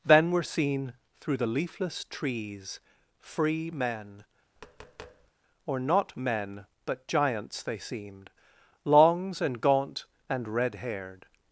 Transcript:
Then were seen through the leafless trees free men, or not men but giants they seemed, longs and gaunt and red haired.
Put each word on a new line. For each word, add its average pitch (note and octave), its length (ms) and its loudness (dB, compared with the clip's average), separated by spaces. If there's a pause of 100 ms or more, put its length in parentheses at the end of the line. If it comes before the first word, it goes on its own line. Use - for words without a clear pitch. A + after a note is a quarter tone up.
Then D#3 260 8
were F3 120 2
seen C#3 500 -2 (260)
through C#3 180 -2
the A#2+ 100 0
leafless D#3+ 580 -4
trees G#2+ 760 -8 (400)
free D#3+ 520 -2
men, A2 520 -6 (1400)
or C3+ 140 -2
not D#3+ 360 2
men G#2 500 -4 (200)
but - 220 -6
giants C#3 560 -2
they A2+ 160 -6
seemed, G2+ 500 -12 (560)
longs E3+ 560 6
and C3 200 -2
gaunt C#3 460 2 (220)
and B2 200 -4
red A2+ 280 -2
haired. F#2+ 500 -10 (260)